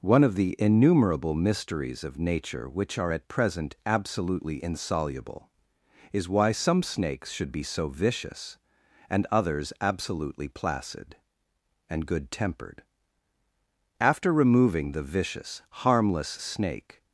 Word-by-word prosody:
One 120 Hz, +9 st, +7 dB
of 135 Hz, -7 st, +4 dB
the 95 Hz, -1 st, 0 dB
innumerable 105 Hz, -, +5 dB
mysteries 80 Hz, -, -2 dB
of 65 Hz, -, -9 dB
nature 80 Hz, -6 st, -3 dB
which 95 Hz, +9 st, -4 dB
are 85 Hz, -2 st, 0 dB
at 80 Hz, -, -5 dB
present 80 Hz, -5 st, -1 dB
absolutely 90 Hz, -7 st, -2 dB
insoluble 75 Hz, -4 st, -5 dB, 0.6 s
is 100 Hz, -4 st, -3 dB
why 105 Hz, +3 st, +4 dB
some 175 Hz, +9 st, +3 dB
snakes 85 Hz, -, -4 dB
should -, -, -5 dB
be -, -, -5 dB
so 80 Hz, -3 st, -4 dB
vicious 105 Hz, -, -3 dB, 0.5 s
and 100 Hz, +1 st, +1 dB
others 80 Hz, -10 st, 0 dB
absolutely 75 Hz, -, -3 dB
placid -, -, -7 dB, 0.7 s
and 80 Hz, 0 st, -4 dB
good 75 Hz, -7 st, -4 dB
tempered. -, -, -6 dB, 1.2 s
After 180 Hz, -, +4 dB
removing 120 Hz, -, +5 dB
the 75 Hz, -, -4 dB
vicious 90 Hz, +6 st, -5 dB
harmless 105 Hz, -, +2 dB
snake -, -, -6 dB
90 Hz, 120 wpm, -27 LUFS, 80-110 Hz, 1.2 s, One